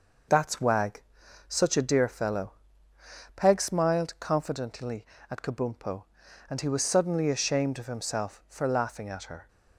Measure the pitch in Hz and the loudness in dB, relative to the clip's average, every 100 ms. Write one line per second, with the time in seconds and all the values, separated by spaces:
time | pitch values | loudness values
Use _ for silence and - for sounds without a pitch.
0 | _ _ _ 151 156 - 123 110 104 - | _ _ _ 2 2 -2 2 2 0 -6
1 | _ _ - - - - 175 - 131 139 | _ _ -20 -20 -8 0 2 2 2 2
2 | 123 - 110 104 95 - _ _ _ _ | 2 0 -2 -2 -6 -12 _ _ _ _
3 | - - - - 196 196 - 175 165 170 | -20 -20 -20 4 4 4 0 2 2 2
4 | 165 - - 156 - 135 120 - 123 110 | -2 -8 0 0 0 -6 -6 -8 -8 -8
5 | - - - 127 - 120 123 110 107 95 | -12 -20 -14 -8 -8 -4 -4 -4 -6 -6
6 | - _ - - - 135 147 135 - 185 | -10 _ -20 -20 -10 -6 -2 -2 2 2
7 | 175 170 156 131 - 139 139 127 120 117 | 2 0 0 0 0 0 0 -4 -8 -8
8 | - 110 104 - _ - 135 127 117 - | -4 -4 -4 -10 _ -4 0 0 0 -6
9 | 104 95 - 85 - _ _ | -10 -10 -12 -16 -18 _ _